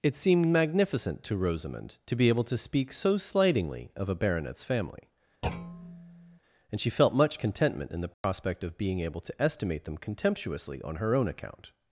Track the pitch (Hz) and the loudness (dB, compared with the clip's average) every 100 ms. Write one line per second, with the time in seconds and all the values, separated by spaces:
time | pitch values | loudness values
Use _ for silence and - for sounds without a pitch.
0 | 151 - 190 175 165 165 160 180 196 165 | 0 2 4 6 6 6 4 2 2 0
1 | - - - 101 90 82 71 58 55 - | -2 -6 -4 0 0 0 -4 -8 -12 -16
2 | - 120 120 117 117 123 - 139 131 - | -6 4 4 4 0 -4 0 -2 -2 -2
3 | 196 202 - 196 190 135 80 62 60 - | 0 0 0 4 4 4 0 -6 -10 -6
4 | 98 87 104 85 67 - - 123 82 - | -4 0 2 0 -2 -10 -4 -2 -2 -8
5 | _ _ _ _ - - 175 175 - - | _ _ _ _ -6 -6 -12 -14 -16 -18
6 | - - - - _ _ _ 104 120 - | -20 -20 -20 -20 _ _ _ -4 -2 4
7 | 135 127 151 - 110 - 151 - 69 85 | 4 6 2 2 -4 0 0 0 -6 -6
8 | 87 _ 98 92 95 90 90 - 101 92 | -6 _ -4 -2 -4 -4 -6 -4 -2 0
9 | 82 82 - - 147 - 98 78 - 78 | -2 -4 -10 -2 -2 0 -4 -4 -6 -8
10 | - 104 - 101 - 71 - 67 67 80 | -8 -2 -2 -2 -6 -6 -8 -8 -8 -4
11 | 110 131 104 - - - - _ _ | 0 2 0 -4 -12 -14 -20 _ _